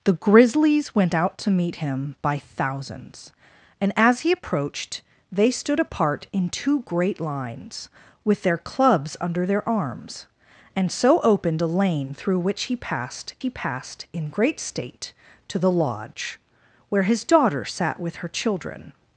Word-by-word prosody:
The 195 - +4
grizzlies 250 - +6
went 190 -5 +3
out 175 +3 +1
to 210 - 0
meet 175 -2 +1
him 140 -2 -5
by 145 -1 0
thousands; 135 +2 -7 0.5
and 200 0 0
as 240 +3 +5
he 330 - +2
approached 145 - -3 0.3
they 210 +6 +4
stood 290 +5 -2
apart 160 - -1
in 185 -3 0
two 285 +10 0
great 175 -3 -2
lines, 140 - -7 0.4
with 210 -1 +2
their 180 -3 +2
clubs 175 - +2
under 175 +1 -1
their 200 +3 -1
arms, 225 -3 -4 0.5
and 190 -3 0
so 280 +7 +5
opened 175 -7 +2
a 170 - +2
lane 160 -6 0
through 185 +5 -1
which 190 +3 -1
he 250 - -2
passed 245 - -7
he 260 - -3
passed 135 - -7
in 155 -3 -5
great 230 - +1
state - - -8 0.4
to 200 - -3
the 185 0 +3
lodge 140 - -3 0.5
where 200 -1 +2
his 220 +3 +1
daughter 285 -3 +4
sat 175 -1 -3
with 170 -1 -6
her 170 - -7
children. 195 0 -4
185 Hz, 155 wpm, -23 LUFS, 160-225 Hz, 0.5 s, grizzlies